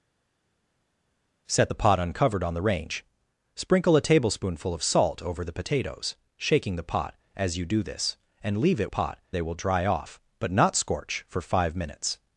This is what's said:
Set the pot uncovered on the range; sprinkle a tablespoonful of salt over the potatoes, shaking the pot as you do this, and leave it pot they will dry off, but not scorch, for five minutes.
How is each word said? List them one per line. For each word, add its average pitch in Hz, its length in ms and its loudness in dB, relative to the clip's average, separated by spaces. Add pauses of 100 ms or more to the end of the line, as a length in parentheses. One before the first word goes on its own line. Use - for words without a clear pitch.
(1500)
Set - 220 2
the - 60 -6
pot 98 260 4
uncovered 92 420 0
on 85 120 -2
the 85 80 -2
range; 90 420 -2 (500)
sprinkle 180 420 2
a 143 40 6
tablespoonful 98 720 2
of 82 100 -6
salt - 400 2
over 87 220 -4
the 82 80 -8
potatoes, 90 640 -6 (200)
shaking 110 400 0
the 82 60 -6
pot - 320 -4 (220)
as 92 220 -2
you 90 80 -4
do 107 160 2
this, 71 340 -6 (260)
and 104 160 -2
leave 160 220 2
it 92 100 -2
pot - 320 -4 (120)
they 87 100 -2
will 82 140 -4
dry 92 300 0
off, 90 360 -2 (180)
but 98 120 -4
not 139 240 4
scorch, - 520 -4
for - 140 -4
five 87 340 0
minutes. - 440 -6 (180)